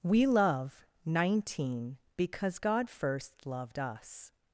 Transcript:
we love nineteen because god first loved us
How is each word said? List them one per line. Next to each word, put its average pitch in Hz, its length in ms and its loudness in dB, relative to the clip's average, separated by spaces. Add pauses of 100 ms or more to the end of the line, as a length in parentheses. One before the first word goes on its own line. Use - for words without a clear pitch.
we 220 220 6
love 196 600 2 (180)
nineteen 156 920 0 (200)
because 180 400 -2
god 226 320 -2
first - 580 -6
loved 127 320 -8
us - 540 -8 (220)